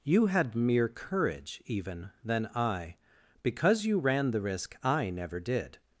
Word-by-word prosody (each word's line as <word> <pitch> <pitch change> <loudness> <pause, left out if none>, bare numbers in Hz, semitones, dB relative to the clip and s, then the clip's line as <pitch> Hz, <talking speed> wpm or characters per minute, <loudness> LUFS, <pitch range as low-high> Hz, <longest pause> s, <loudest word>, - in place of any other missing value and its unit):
You 195 +10 +5
had 170 - +2
mere 120 0 +4
courage, 110 - -3
even, 95 -5 -6
than 115 -1 -1
I, 95 -8 -2 0.5
because 210 +7 +3
you 215 -3 +3
ran 135 -3 +2
the 110 -2 -1
risk 95 -3 -4
I 135 -3 +2
never 90 0 -6
did. 120 +7 -3
115 Hz, 150 wpm, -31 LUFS, 95-140 Hz, 0.5 s, You